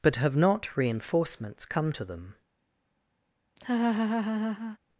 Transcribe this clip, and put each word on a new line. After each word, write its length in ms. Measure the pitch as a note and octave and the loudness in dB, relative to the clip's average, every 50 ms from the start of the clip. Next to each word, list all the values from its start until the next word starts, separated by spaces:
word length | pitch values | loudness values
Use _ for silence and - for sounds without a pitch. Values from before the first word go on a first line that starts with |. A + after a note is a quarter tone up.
| - | 4
"But 120 | D#3+ C#3 | 4 4
have 200 | A#2+ C#3 D3 C3 | 4 0 2 4
not 400 | C#3+ E3 F#3+ G3+ G#3+ - - - | 6 6 6 4 2 -2 -6 -2
reinforcements 880 | - C3 A#2+ A2+ A2+ - - - E3+ E3 - - - A2+ G#2 G#2+ - - | 0 0 2 0 -2 -4 0 0 0 0 0 -6 -10 -10 -10 -10 -14 -12
come 280 | - - D#3 D#3 D#3 | -4 -2 0 0 0
to 140 | D3 - G#2 | -2 -4 -8
them?" 300 | F#2 F2 E2+ F2 F#2 - _ _ _ _ _ _ _ _ _ _ _ _ _ _ _ _ _ _ _ _ _ _ _ _ - - - B3 A#3 A#3 A#3 A3 G#3+ A3 G#3+ A3+ A#3 G#3 A3 A3 G#3+ G#3+ A3 A3 G3+ A3+ A3 G#3+ _ _ _ _ | -8 -8 -10 -12 -16 -18 _ _ _ _ _ _ _ _ _ _ _ _ _ _ _ _ _ _ _ _ _ _ _ _ -16 -4 -2 0 2 2 2 2 2 0 0 0 0 -2 -2 -2 -2 -2 -2 -4 -4 -8 -10 -10 _ _ _ _